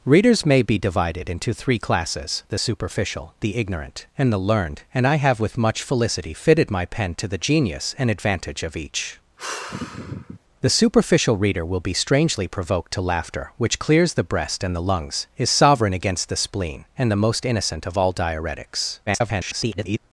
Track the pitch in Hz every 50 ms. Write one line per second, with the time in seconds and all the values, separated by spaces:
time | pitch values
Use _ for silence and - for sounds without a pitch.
0 | _ 127 139 180 208 247 233 - - 156 135 131 117 - 113 92 - 101 85 101
1 | 85 85 82 87 90 90 87 87 - 123 107 - - 139 123 107 - - 113 90
2 | 82 - - - - - - - - _ 110 98 - - 107 _ - 87 - -
3 | 101 - - - - - _ _ - 107 95 123 113 98 95 80 71 64 - -
4 | - _ _ - 143 123 107 98 92 101 110 110 90 76 76 - - _ - 131
5 | 123 135 156 151 139 139 123 110 110 101 - 123 113 110 - - - - 143 120
6 | 117 110 - - 80 80 - - - 165 156 165 - - 104 90 87 - - -
7 | 104 90 82 - - 95 98 87 - - 147 160 143 95 73 - - - - -
8 | 135 117 104 90 - 107 98 82 - - 71 - - 80 - - 73 - - -
9 | - - - - _ _ _ - - - - - - - - - - - - -
10 | - - - - - - - - _ _ _ _ - 127 - - 220 233 - 233
11 | - - 185 156 - - 113 92 104 101 90 87 82 82 92 90 - 98 87 -
12 | - - 139 139 160 165 - - 92 85 - - 90 - 98 87 - - - 104
13 | 92 90 87 85 80 - - - - - _ - 120 107 - - - - 156 160
14 | 180 165 - - 98 - - 87 78 - - - 101 92 90 85 85 95 95 85
15 | 76 71 - - - _ _ - 127 110 - - 160 143 147 117 113 101 92 90
16 | - 101 92 - - - 95 - - - - 101 92 78 - - 80 _ _ -
17 | 131 117 104 101 104 113 113 - - 127 120 101 - - - - - 98 87 98
18 | 92 92 90 - 90 82 80 78 80 80 73 - - _ - - - - - -
19 | _ 104 98 - 120 101 113 92 - - - - - 117 98 98 110 92 104 -
20 | _ _